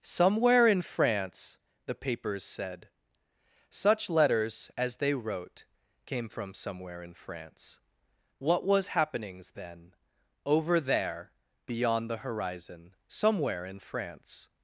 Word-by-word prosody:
"Somewhere 235 +6 +6
in 200 -5 +5
France," 100 - -1 0.3
the - - -4
papers 110 -7 -3
said. 90 -3 -2 0.8
Such 215 0 +3
letters 140 -9 +3
as 125 0 -1
they 140 +2 +2
wrote 110 -8 -6 0.4
came 120 -3 -4
from 95 -2 -8
"somewhere 90 -2 -6
in 85 0 -14
France." 80 -4 -9 0.6
What 170 +6 +1
was 195 0 +4
happenings 105 - -2
then, 85 0 -14 0.5
over 160 +4 +3
there, 135 -3 -1 0.3
beyond 115 -1 0
the 115 - -3
horizon, 90 -5 -6
"somewhere 180 - +2
in 95 +1 -10
France"? - - -7
115 Hz, 115 wpm, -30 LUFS, -, 0.8 s, Somewhere